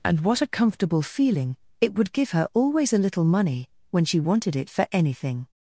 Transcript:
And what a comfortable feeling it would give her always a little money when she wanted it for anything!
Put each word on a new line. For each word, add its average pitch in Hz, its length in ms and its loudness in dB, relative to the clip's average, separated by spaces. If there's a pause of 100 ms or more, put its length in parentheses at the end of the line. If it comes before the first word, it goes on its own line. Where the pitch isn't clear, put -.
And 170 180 2
what 214 200 0
a 294 60 0
comfortable 170 560 0
feeling 147 540 -2 (220)
it 214 160 0
would 208 180 0
give 277 180 -2
her 165 240 0
always 285 380 2
a 220 60 2
little 190 260 0
money 160 440 0 (220)
when 170 160 2
she 170 120 0
wanted 170 380 0
it 135 140 -4
for - 220 -2
anything! 135 540 -2 (240)